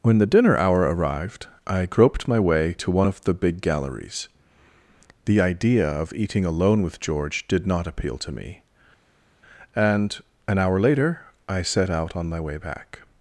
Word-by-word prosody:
When 115 -2 +5
the 105 - +3
dinner 225 +3 +7
hour 90 -1 +3
arrived, 85 -5 -2 0.2
I 95 -1 -1
groped 115 +10 +4
my 120 -3 +2
way 85 -3 +2
to - - -4
one 95 +2 +3
of 95 0 -1
the 95 - +1
big 90 0 -1
galleries, 70 -6 -4 1.0
the 105 0 +4
idea 90 +1 +2
of 80 +2 -5
eating 105 -3 -2
alone 95 +5 +2
with 85 - -6
George 75 -1 -4
did 95 -1 0
not 85 -2 0
appeal 85 - -7
to - - -7
me, - - -13 1.1
and, 105 -1 +1 0.3
an 100 -2 0
hour 95 0 +2
later, 150 - +2 0.3
I 95 -2 -2
set 95 +2 +1
out 80 -1 -3
on 85 -1 -5
my 85 0 -6
way 75 -2 -7
back. - - -12
95 Hz, 175 wpm, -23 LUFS, 85-105 Hz, 1.1 s, dinner